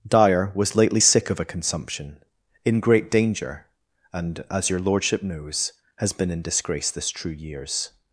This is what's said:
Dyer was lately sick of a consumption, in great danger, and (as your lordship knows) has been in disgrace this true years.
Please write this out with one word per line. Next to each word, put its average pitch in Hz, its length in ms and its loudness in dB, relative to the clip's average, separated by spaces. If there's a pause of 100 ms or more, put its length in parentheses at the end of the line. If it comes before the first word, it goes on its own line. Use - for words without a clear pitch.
Dyer 98 480 4
was 101 200 0
lately 110 260 4
sick - 300 4
of 95 100 -2
a 85 60 -4
consumption, 73 760 -8 (460)
in 113 140 2
great 113 320 4
danger, 107 560 0 (460)
and 85 360 -6
(as 95 200 -2
your 92 100 0
lordship 98 420 2
knows) 78 520 -6 (240)
has 104 160 -2
been 90 180 -2
in 82 100 -4
disgrace 82 480 -4
this - 200 -6
true - 240 -8
years. 76 560 -8 (240)